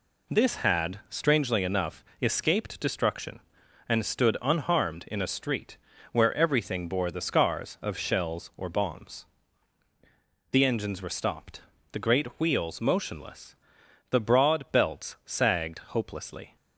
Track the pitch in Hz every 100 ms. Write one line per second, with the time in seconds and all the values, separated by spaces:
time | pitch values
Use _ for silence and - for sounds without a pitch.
0 | _ _ _ 160 254 - 110 87 82 95
1 | - - - 151 123 110 92 98 82 -
2 | _ _ 120 - - 196 - - 139 -
3 | 110 - - - _ _ _ _ - 113
4 | 107 - 120 - 127 160 123 170 92 80
5 | - 107 92 - - 135 - - _ -
6 | - 120 113 - 160 131 - 92 87 92
7 | 90 87 - 165 110 80 87 - 107 101
8 | - 98 85 82 - - 92 98 95 -
9 | - - - _ _ _ _ _ _ _
10 | _ _ _ _ _ 135 135 117 104 95
11 | 90 - 107 80 - - - _ _ 107
12 | 110 127 123 - 165 117 85 - 117 185
13 | - 80 - - - _ _ _ _ _
14 | _ 127 110 127 143 156 113 127 87 76
15 | - - - - 117 90 82 82 - 117
16 | - 78 - - - _ _